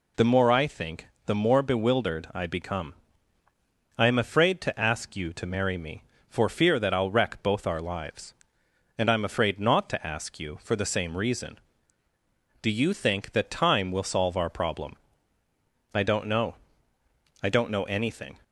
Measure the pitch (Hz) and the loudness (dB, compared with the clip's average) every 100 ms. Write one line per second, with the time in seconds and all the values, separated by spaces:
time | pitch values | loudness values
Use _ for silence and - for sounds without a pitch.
0 | _ - 113 127 120 123 147 - 80 80 | _ 2 4 6 6 4 2 -4 -8 -8
1 | - _ - 104 107 131 135 120 110 131 | -16 _ -2 0 4 4 2 0 2 2
2 | 98 80 - 95 87 90 - 98 82 - | 0 -6 -8 -8 -4 -6 -4 -6 -6 -14
3 | _ _ _ _ _ _ _ _ _ - | _ _ _ _ _ _ _ _ _ 2
4 | 117 123 - 156 175 185 - - 110 117 | 4 4 2 4 4 2 -4 -2 0 -2
5 | - 101 85 - 90 92 95 90 80 - | -6 -8 -8 -6 -6 -2 -2 -2 -8 -14
6 | _ _ _ - 107 - 170 143 101 92 | _ _ _ 0 0 2 2 2 2 2
7 | 95 110 98 - 101 101 95 82 82 87 | 2 2 0 -2 -2 0 -2 -4 -6 -8
8 | 76 - - _ _ _ _ _ _ - | -8 -14 -20 _ _ _ _ _ _ -2
9 | 113 110 101 - 104 95 107 165 - - | 0 2 0 0 0 2 2 2 0 -8
10 | 82 76 - - 78 76 - 110 95 104 | -6 -8 -10 -10 -12 -12 -4 -2 -2 -2
11 | 87 85 113 120 - - _ _ _ _ | -4 -2 -2 -4 -8 -16 _ _ _ _
12 | _ _ _ _ _ _ 117 107 156 202 | _ _ _ _ _ _ -4 0 -2 0
13 | 117 98 - 110 - - 170 127 92 92 | 0 0 -2 -4 -2 0 2 2 0 -4
14 | 92 98 92 90 85 - 85 76 73 - | -2 0 0 0 -4 -2 -4 -4 -10 -14
15 | _ _ _ _ _ _ _ _ _ 104 | _ _ _ _ _ _ _ _ _ 0
16 | 98 107 101 113 104 - _ _ _ _ | 2 0 0 -2 -2 -6 _ _ _ _
17 | _ _ _ _ 98 120 120 104 95 101 | _ _ _ _ 0 2 2 -4 -2 -2
18 | 113 - - - _ | -2 -6 -16 -16 _